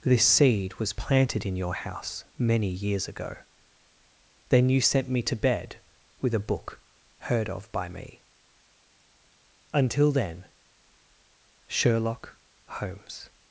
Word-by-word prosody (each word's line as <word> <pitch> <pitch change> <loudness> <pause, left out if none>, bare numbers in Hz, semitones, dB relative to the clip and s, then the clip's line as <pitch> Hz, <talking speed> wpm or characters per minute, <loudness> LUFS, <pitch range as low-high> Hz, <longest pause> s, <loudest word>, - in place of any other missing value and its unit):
This 125 -3 +5
seed 110 -10 +5
was 105 -2 -2
planted 130 -4 +1
in 95 -2 -3
your 90 -1 -3
house - - -7
many 115 -4 +1
years 100 +1 -3
ago - - -9 1.1
then 125 0 +6
you 130 +1 +3
sent 135 +1 +3
me 125 -1 0
to - - -1
bed 110 - -1 0.4
with 125 -3 0
a - - +1
book 100 - -6 0.4
heard 115 -3 -1
of 100 +4 -9
by 90 - -4
me 90 0 -14 1.5
until 145 +1 +3
then 95 - -3 1.2
Sherlock 115 -1 0 0.3
Holmes.... - - -10
115 Hz, 120 wpm, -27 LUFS, 100-130 Hz, 1.5 s, then